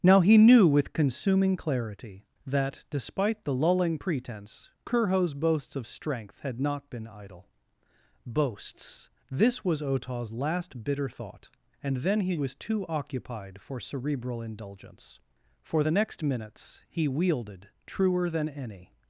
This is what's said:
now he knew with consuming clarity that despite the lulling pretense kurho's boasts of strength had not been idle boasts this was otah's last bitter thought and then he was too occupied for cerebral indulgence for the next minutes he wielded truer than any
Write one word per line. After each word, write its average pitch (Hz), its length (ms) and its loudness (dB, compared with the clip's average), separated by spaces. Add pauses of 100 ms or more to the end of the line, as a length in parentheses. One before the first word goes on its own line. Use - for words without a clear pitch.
now 190 180 8
he 208 160 8
knew 226 280 10
with 143 280 4
consuming 190 640 2
clarity 113 680 -6 (200)
that 135 440 -2
despite 196 540 -4
the 139 100 -2
lulling 170 440 2
pretense 120 720 -8 (160)
kurho's 185 480 0
boasts 151 420 -2
of 123 100 -6
strength 117 540 -8
had 120 180 -6
not 143 320 -4
been 113 160 -10
idle 98 420 -16 (800)
boasts - 840 -4 (200)
this 208 320 2
was 160 200 0
otah's 127 500 -4
last 131 540 -4
bitter 139 240 -2
thought - 400 -12 (340)
and 139 160 -2
then 190 220 0
he 180 180 0
was 139 160 -2
too 214 340 -4
occupied 113 720 -6
for 131 200 -8
cerebral 123 600 -4
indulgence 101 800 -12 (440)
for 156 180 0
the 151 120 2
next 202 300 -2
minutes 120 680 -6
he 156 180 0
wielded 127 640 -2 (160)
truer 180 440 0
than 156 200 -2
any 113 420 -10 (180)